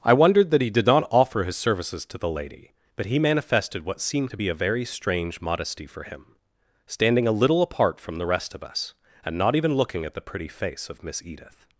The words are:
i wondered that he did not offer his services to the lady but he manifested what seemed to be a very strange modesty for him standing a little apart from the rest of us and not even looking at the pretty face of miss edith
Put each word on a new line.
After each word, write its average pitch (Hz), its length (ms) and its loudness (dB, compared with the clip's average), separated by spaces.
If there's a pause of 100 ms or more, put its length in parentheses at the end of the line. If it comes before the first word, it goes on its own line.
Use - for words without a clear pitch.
i 117 100 6
wondered 175 380 6
that 147 100 4
he 123 80 0
did 104 160 2
not 135 260 6
offer 117 320 2
his 90 140 -4
services 92 500 -2
to - 100 -14
the 87 120 -4
lady 73 440 -10 (220)
but 101 100 -6
he 120 140 0
manifested 147 680 0
what - 160 -6
seemed 139 300 -2
to 110 80 -12
be 101 140 -4
a 85 60 -2
very 101 300 -2
strange 87 560 -4
modesty 85 460 -6
for 71 180 -14
him - 320 -16 (500)
standing 120 400 2
a 113 60 4
little 135 300 4
apart 107 380 2
from 82 180 -10
the 87 80 -4
rest 87 280 -2
of 80 80 -14
us - 320 -10 (300)
and 82 140 -6
not 107 180 2
even 156 200 0
looking 113 280 -2
at 78 100 -10
the - 80 -10
pretty 82 260 -10
face - 420 -8
of 87 120 -14
miss 80 200 -10
edith 78 440 -18 (140)